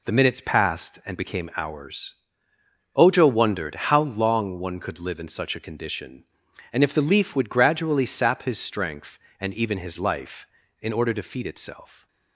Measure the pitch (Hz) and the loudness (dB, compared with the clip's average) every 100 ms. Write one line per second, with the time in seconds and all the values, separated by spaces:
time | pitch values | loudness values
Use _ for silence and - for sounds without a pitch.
0 | - 110 131 123 - 117 98 82 - - | 0 4 4 2 0 2 2 0 -10 -12
1 | - 92 92 92 82 - 80 76 69 - | -10 -8 -6 -6 -6 -8 -8 -10 -12 -12
2 | - _ _ _ _ _ _ _ _ - | -12 _ _ _ _ _ _ _ _ 6
3 | 175 180 151 113 110 92 78 - - 147 | 6 8 6 6 2 2 -6 -6 2 2
4 | 151 107 110 113 101 90 92 90 - 82 | 2 0 2 2 0 -4 -6 -4 -8 -6
5 | 87 85 82 - 85 85 - 76 80 - | -6 -6 -8 -6 -6 -8 -10 -10 -8 -8
6 | 65 65 _ _ _ - - 120 143 156 | -10 -18 _ _ _ -20 -6 2 4 4
7 | 147 208 196 139 117 123 131 160 160 147 | 4 2 4 -2 0 4 4 4 0 0
8 | 127 - 120 127 - 113 - - 87 73 | 0 2 0 0 -4 -4 -4 -4 -4 -6
9 | - - _ _ 95 95 113 98 87 85 | -14 -20 _ _ -8 -4 -2 -2 -4 -2
10 | 95 76 65 - - _ _ _ 113 113 | -2 -2 -8 -16 -18 _ _ _ -4 0
11 | 120 104 - 131 95 - - - - - | 0 -2 -6 -8 -6 -8 -10 -12 -20 -20
12 | _ _ _ | _ _ _